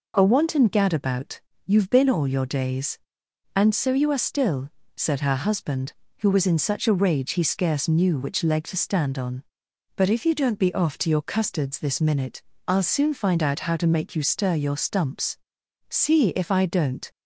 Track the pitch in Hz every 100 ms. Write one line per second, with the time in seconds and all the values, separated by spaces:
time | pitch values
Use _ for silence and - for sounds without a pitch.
0 | _ - 196 254 320 302 233 208 196 160
1 | 135 127 - - _ _ - 208 196 254
2 | 269 190 135 135 131 135 131 131 135 -
3 | _ _ _ _ _ 196 214 214 262 262
4 | 294 285 - - 240 135 135 - - -
5 | - 139 143 131 170 214 - 135 131 -
6 | - _ 202 190 185 165 - 208 - 185
7 | 190 147 131 - 165 - 175 151 - 160
8 | 180 143 131 - 160 156 - 180 - 185
9 | 139 135 123 127 - _ _ _ _ -
10 | 190 226 330 320 262 208 185 190 160 -
11 | 165 151 - 214 214 - 139 - 143 -
12 | 156 143 131 - - - - 190 190 -
13 | 294 294 196 170 151 139 - 165 170 160
14 | 170 160 147 - 196 165 143 143 - 196
15 | 143 165 - - _ _ _ _ _ -
16 | - 320 214 - 175 190 185 185 143 127
17 | - _